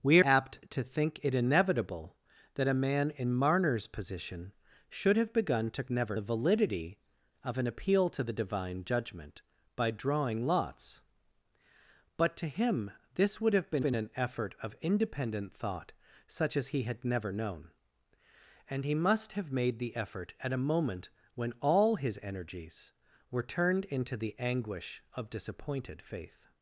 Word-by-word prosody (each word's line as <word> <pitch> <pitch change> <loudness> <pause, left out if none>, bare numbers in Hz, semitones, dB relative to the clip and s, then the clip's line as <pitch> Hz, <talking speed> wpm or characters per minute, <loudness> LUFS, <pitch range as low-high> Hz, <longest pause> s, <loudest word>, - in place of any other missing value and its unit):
We 150 +6 +10
apt 135 -4 +4
to 130 - -1
think 150 +5 -1
it 140 -2 +1
inevitable 130 - +3 0.4
that 135 -1 +2
a 135 - +4
man 140 +2 +2
in 125 -2 0
Marner's 140 - +4
position 95 -3 -8 0.4
should 200 +2 +3
have 225 0 +2
begun 125 - +2
to 135 +3 -4
never 120 -4 0
the 110 - -2
validity 115 - +1 0.4
of - - -4
an 130 - +1
appeal 185 - +3
to 135 - -2
the 115 -1 -4
divine 95 -4 -3
judgment 90 -9 -4 0.3
by 120 -2 +2
drawing 120 0 0
lots; - - -1 1.2
but 170 +1 +3
to 165 - -3
him 165 - 0 0.2
this 200 +4 +2
would 225 -2 +4
have 190 -4 +3
been 150 -4 +1
been 130 -1 +2
an 110 -1 -2
effort 125 -5 -2
of 110 -2 -7
independent 140 - -1
thought - - -6 0.4
such - - -1
as 135 -2 +1
he 140 -3 -1
had 120 +2 -6
never 120 -5 0
known; 100 -6 -5 1.0
and 135 0 -3
he 150 - +1
must 215 +6 +2
have 190 -9 -5
made 125 -2 +1
the 120 -2 -4
effort 95 -4 -6
at 130 0 -2
a 130 0 0
moment 145 - 0 0.2
when 120 -2 -3
all 200 +10 +6
his 120 - -3
energies 90 -4 -9 0.4
were 125 -1 -1
turned 180 +7 +2
into 130 -6 -3
the 110 -1 -5
anguish 125 -4 -3
of - - -6
disappointed 140 -4 -5
faith. - - -13
125 Hz, 160 wpm, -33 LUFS, 110-155 Hz, 1.2 s, We